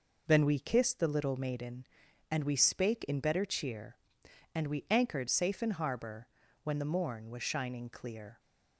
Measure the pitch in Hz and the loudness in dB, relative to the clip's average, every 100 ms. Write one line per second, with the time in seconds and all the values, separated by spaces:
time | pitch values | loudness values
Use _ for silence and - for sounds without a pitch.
0 | _ _ - 156 147 147 - 233 247 - | _ _ 4 6 6 2 4 4 4 0
1 | 160 147 143 131 131 123 120 123 - _ | 0 2 0 -2 -2 -4 -6 -10 -14 _
2 | - _ _ 156 143 143 - - 190 233 | -20 _ _ 0 0 2 2 4 0 0
3 | - 143 151 170 202 - 139 110 107 - | -2 0 0 0 -2 -4 -4 -6 -12 -16
4 | _ _ - - _ 165 147 147 - 226 | _ _ -20 -20 _ -4 -2 -2 2 2
5 | 247 143 123 - 180 196 226 160 151 123 | 4 0 -2 0 0 0 -2 0 -2 -2
6 | 113 107 - _ _ _ 151 147 147 175 | -6 -10 -14 _ _ _ -4 -2 0 0
7 | 160 113 110 120 - 147 127 123 120 - | -2 -4 -8 -6 -4 -2 -4 -6 -8 -8
8 | 123 110 104 120 _ _ _ | -8 -8 -12 -16 _ _ _